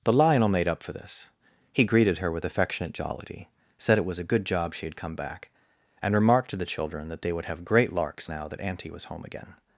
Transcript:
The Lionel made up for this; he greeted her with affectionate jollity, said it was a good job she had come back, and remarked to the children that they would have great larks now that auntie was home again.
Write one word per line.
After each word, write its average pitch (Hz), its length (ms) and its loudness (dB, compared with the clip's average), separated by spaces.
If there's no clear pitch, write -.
The 113 100 4
Lionel 135 360 6
made 90 180 2
up 82 140 -2
for - 120 -10
this; - 360 -8
he 135 120 4
greeted 107 340 4
her 87 140 -2
with 82 120 -6
affectionate 90 500 -2
jollity, - 560 -10
said 110 200 4
it 92 80 0
was 87 120 -4
a 87 60 -6
good 101 220 0
job 85 280 -2
she - 140 -10
had 80 80 -10
come 80 200 -8
back, 71 360 -10
and 101 140 2
remarked 117 340 4
to - 60 -6
the 92 100 -4
children 78 440 -6
that 82 120 -10
they 87 100 -2
would 85 140 -4
have 82 180 -8
great 107 300 4
larks 80 360 -4
now 78 200 -6
that - 140 -10
auntie 92 300 -8
was - 140 -10
home - 200 -10
again. - 300 -14